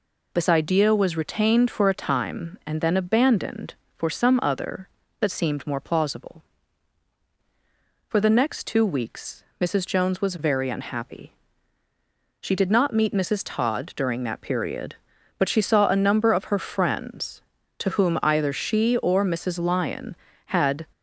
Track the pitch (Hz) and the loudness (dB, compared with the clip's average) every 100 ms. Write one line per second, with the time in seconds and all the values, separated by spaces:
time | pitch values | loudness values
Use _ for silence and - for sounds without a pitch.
0 | _ _ _ - 170 165 156 190 214 214 | _ _ _ -2 2 2 4 4 4 4
1 | 190 160 156 - 214 233 247 - 196 190 | 2 0 -4 0 2 4 2 2 2 2
2 | - 131 95 - 170 175 - 156 165 180 | 0 0 -2 -6 -8 -10 -6 -2 0 0
3 | 180 226 262 214 - - 165 - _ _ | 2 2 4 2 -2 -8 -12 -14 _ _
4 | 160 - 147 254 147 135 - - 190 _ | -4 0 2 2 2 -2 -4 -8 -14 _
5 | _ _ 208 - 165 147 147 139 - 165 | _ _ -4 0 -2 -2 -4 -6 -2 0
6 | 151 - - 156 _ _ _ _ _ _ | 0 -6 -14 -20 _ _ _ _ _ _
7 | _ _ _ _ _ _ _ _ _ _ | _ _ _ _ _ _ _ _ _ _
8 | _ 208 214 220 294 - - 226 214 143 | _ 2 4 4 2 -4 -2 2 2 0
9 | 117 - - - _ _ 175 202 - 185 | -4 -8 -16 -18 _ _ 0 0 0 0
10 | 185 185 196 180 151 135 131 113 - 123 | 2 0 -4 -2 -2 0 -2 -4 -6 -8
11 | - - 151 _ _ _ _ _ _ _ | -8 -14 -16 _ _ _ _ _ _ _
12 | _ _ _ _ - 190 185 220 277 220 | _ _ _ _ -4 -2 2 2 2 0
13 | 220 196 185 208 - - 120 110 165 - | 0 0 -2 -4 -4 -4 -2 -2 -8 -4
14 | 131 120 120 107 - 123 90 64 67 - | -2 -2 -4 -6 -4 -4 -2 -6 -8 -12
15 | _ _ _ _ 185 220 - 214 208 196 | _ _ _ _ 0 0 4 4 4 4
16 | 196 214 226 190 - 196 - - 170 113 | 2 2 2 2 0 -4 -2 -2 0 0
17 | - - - - _ _ _ _ 196 190 | -6 -10 -12 -12 _ _ _ _ -2 0
18 | 185 165 151 151 147 139 - 214 226 247 | 2 2 2 2 0 -4 -2 2 2 2
19 | 180 185 202 165 185 175 175 180 147 - | 2 2 2 -2 -4 -2 0 0 -2 -6
20 | - - _ _ _ 180 143 143 160 _ | -10 -14 _ _ _ 0 2 0 -8 _